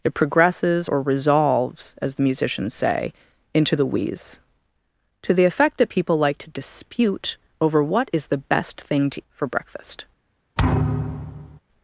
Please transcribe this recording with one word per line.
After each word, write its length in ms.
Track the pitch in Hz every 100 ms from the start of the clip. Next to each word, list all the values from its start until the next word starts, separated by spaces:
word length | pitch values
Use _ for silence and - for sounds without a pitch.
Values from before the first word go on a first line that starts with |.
It 100 | 160
progresses 760 | - 151 165 175 - 175 170 170
or 160 | 139
resolves, 920 | 139 139 147 147 147 123 123 - - -
as 140 | 139
the 80 | 135
musicians 500 | 135 131 127 - -
say, 400 | - 113 - - _ _ _ _
into 220 | 156 151
the 120 | 147 135
wheeze 540 | 113 98 - - - _ _ _ _ _ _ _ _
to 140 | -
the 100 | 180
effect 340 | 180 - 294 -
that 100 | 233
people 280 | - 175 160
like 220 | 147 147
to 100 | -
dispute 880 | 139 - - - - 226 - - - _ _
over 220 | 160 151
what 260 | 147 202 262
is 160 | 160 -
the 80 | 139
best 440 | - 147 - -
thing 300 | - 143 143
to 100 | - _
for 160 | - 131
breakfast. 600 | - - - - - - _ _ _ _ - - - - - - - - - - - _ _